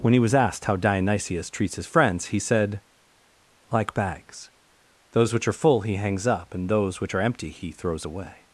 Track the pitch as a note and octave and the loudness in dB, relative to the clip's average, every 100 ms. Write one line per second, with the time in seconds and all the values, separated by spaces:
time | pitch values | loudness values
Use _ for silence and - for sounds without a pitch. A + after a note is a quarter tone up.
0 | A#2 B2 A2+ C3+ A2+ - - F#2+ G#2 G2 | 6 4 6 4 2 0 -2 0 2 2
1 | F#2+ G#2 - F2 D#2+ - G2+ - - E3 | 2 0 -2 -6 -6 -4 -4 -4 0 2
2 | C3+ F2+ - G#2 - A2+ G#2 G#2 _ _ | 4 0 -2 -4 0 2 2 -4 _ _
3 | _ _ _ _ _ _ _ A2+ G#2+ - | _ _ _ _ _ _ _ -2 -2 -4
4 | G2 D#2+ - - - _ _ _ _ _ | -4 -6 -16 -20 -20 _ _ _ _ _
5 | _ A2+ A#2 A2+ - G2+ D#3+ A#2+ G#2+ G2 | _ 0 2 2 -2 2 4 4 0 -2
6 | G2+ G2 A#2 G2+ - F#2 F#2 G#2+ G2 F2+ | -2 0 0 -2 -4 -8 0 0 0 -2
7 | F#2+ F#2+ F#2 E2 D#2+ - F2 - F#2 D#2+ | -4 0 -2 -2 -10 -10 -12 -6 -6 -6
8 | D#2+ E2+ E2 - _ | -8 -12 -14 -18 _